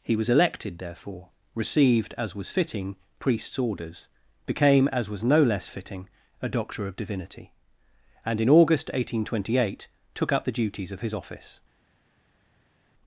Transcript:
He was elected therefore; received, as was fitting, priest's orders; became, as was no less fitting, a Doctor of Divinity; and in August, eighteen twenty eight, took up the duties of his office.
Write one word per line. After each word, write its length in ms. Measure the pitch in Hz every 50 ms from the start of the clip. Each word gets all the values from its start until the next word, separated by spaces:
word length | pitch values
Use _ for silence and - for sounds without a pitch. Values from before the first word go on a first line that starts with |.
| _
He 120 | - 117
was 140 | 107 110 110
elected 500 | 120 143 175 165 - - - 104 87 85
therefore; 500 | 92 87 85 - - 104 95 92 87 _ _ _ _ _ _
received, 580 | 113 110 - - 156 143 127 120 113 104 - -
as 180 | - 120 101 -
was 140 | 101 98 -
fitting, 460 | - 190 175 - - 104 95 95 98 _ _ _ _ _
priest's 400 | - 143 120 110 - - - -
orders; 480 | 127 117 98 - 85 82 82 - - _ _ _ _ _ _ _ _
became, 420 | - - - 147 143 139 139 131 139
as 200 | - 127 110 101
was 140 | 107 95 110
no 200 | 123 143 160 151
less 260 | 120 107 95 - -
fitting, 400 | - - - - 101 92 92 - _ _ _ _ _ _
a 80 | - 120
Doctor 380 | 98 120 110 - - - 101
of 80 | 98 95
Divinity; 560 | - 107 - 104 92 87 - - 95 95 - _ _ _ _ _ _ _ _ _ _ _ _ _ _ _
and 160 | 117 117 107
in 80 | 113 120
August, 400 | 147 165 165 160 165 143 - - -
eighteen 300 | 135 120 - - 113 107
twenty 320 | - - 107 98 - 113
eight, 320 | 127 120 101 107 - - _ _ _ _ _ _
took 160 | - 165 -
up 160 | 143 135 -
the 100 | 135 117
duties 380 | 123 113 104 - - 95 90 98
of 80 | 87
his 120 | 117 110 107
office. 460 | 95 - - 92 - - - - - _ _ _ _ _ _ _ _ _ _ _ _ _ _ _ _ _ _ _ _ _ _ _ _ _ _ _ _ _